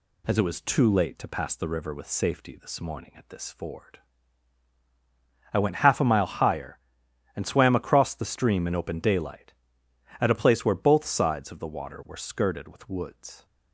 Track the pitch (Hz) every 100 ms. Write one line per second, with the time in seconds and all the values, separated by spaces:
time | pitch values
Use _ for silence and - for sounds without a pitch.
0 | _ _ - 104 90 - - - 117 98
1 | 85 - - - 80 - 82 80 76 71
2 | - - 92 78 - 62 - - 85 76
3 | - - - - - - 82 78 _ -
4 | _ _ _ _ _ _ _ _ _ _
5 | _ _ _ _ _ 107 98 90 143 131
6 | 131 107 92 - 123 80 - - _ _
7 | _ _ _ - 98 139 127 123 - 143
8 | - - 110 - 123 98 87 87 - 82
9 | 107 95 73 71 _ _ _ _ _ _
10 | _ - 117 110 135 113 110 95 143 151
11 | - - 87 76 69 87 82 76 69 -
12 | - - - - 101 76 76 - - 95
13 | 80 _ - - _ _ _